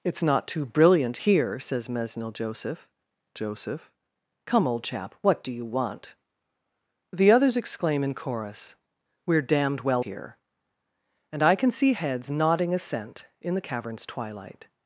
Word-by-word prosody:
"It's 175 -1 -3
not 145 -4 +2
too 155 -3 -3
brilliant 145 -1 +5
here," 200 -9 +2
says 130 -3 -4
Mesnil 115 -2 -5
Joseph 110 0 -6 0.4
Joseph. 105 -1 -7 0.5
"Come, - - +3
old 120 -2 -2
chap, - - -6
what - - +2
do 130 - -6
you 120 -1 -7
want?" 125 +2 -5 1.0
The 195 +3 +5
others 250 +2 +7
exclaim 155 -10 -1
in 135 0 -2
chorus, 110 -8 -8 0.5
"We're 160 -2 +3
damned 140 -2 +1
well 125 -2 +1
here." 125 - -8 0.9
And 155 0 -3
I 170 +4 +7
can 255 +5 +2
see 270 +1 +3
heads 135 - -4
nodding 165 +4 +2
assent 120 - -5
in 175 +1 -5
the 190 - -1
cavern's 115 -7 -7
twilight. 105 -5 -11
135 Hz, 145 wpm, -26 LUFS, 115-170 Hz, 1.0 s, others